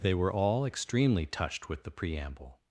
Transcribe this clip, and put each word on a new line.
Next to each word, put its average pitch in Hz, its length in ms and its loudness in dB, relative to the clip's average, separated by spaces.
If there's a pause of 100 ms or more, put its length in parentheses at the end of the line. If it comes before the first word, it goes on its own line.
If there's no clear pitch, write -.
They 95 140 4
were 90 180 2
all 104 320 2
extremely 120 600 2
touched - 420 -4
with 76 140 -6
the - 80 -10
preamble. 71 640 -8 (140)